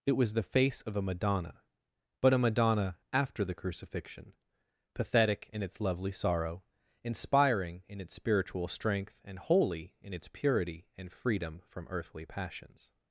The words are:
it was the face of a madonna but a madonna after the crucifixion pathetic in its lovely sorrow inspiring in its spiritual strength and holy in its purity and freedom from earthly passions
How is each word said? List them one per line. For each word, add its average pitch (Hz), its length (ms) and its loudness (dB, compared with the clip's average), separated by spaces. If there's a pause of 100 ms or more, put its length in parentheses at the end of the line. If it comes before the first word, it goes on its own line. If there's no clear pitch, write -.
it 139 80 2
was 117 200 2
the 110 100 0
face 135 380 0
of 104 140 -8
a 101 60 0
madonna 95 600 -2 (600)
but 131 120 8
a 131 60 4
madonna 110 580 4 (160)
after 131 320 0
the 87 80 -4
crucifixion - 800 -8 (640)
pathetic 110 580 2
in 107 80 -4
its 95 180 -6
lovely 95 320 -2
sorrow 85 520 -2 (400)
inspiring 113 800 2
in 101 160 -10
its 90 140 -10
spiritual 95 520 0
strength 98 560 -2
and 98 140 -12
holy 92 640 0
in 98 120 -12
its 85 140 -10
purity 90 720 -2
and 90 140 -12
freedom 87 560 -2
from 85 200 -10
earthly 82 380 -8
passions - 680 -10 (160)